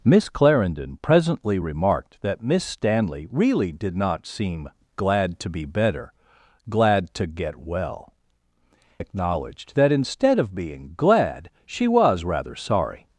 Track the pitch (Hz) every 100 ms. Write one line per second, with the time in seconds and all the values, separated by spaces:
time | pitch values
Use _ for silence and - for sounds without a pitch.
0 | 117 196 - - 143 143 95 73 67 67
1 | - 165 165 165 104 98 85 76 135 85
2 | - _ 104 95 117 180 - - 104 110
3 | 101 71 78 123 247 226 95 78 98 90
4 | 98 80 - - 98 82 71 _ _ -
5 | 98 101 95 85 95 82 73 98 110 73
6 | 58 _ _ _ _ _ - 110 110 101
7 | 87 - 85 80 80 - 73 87 82 -
8 | - _ _ _ _ _ _ _ _ _
9 | - 95 87 85 64 - - - 143 143
10 | 127 - 262 247 113 92 82 69 67 82
11 | 170 208 95 64 85 _ _ - 240 233
12 | 175 92 87 78 65 - - 101 64 -
13 | _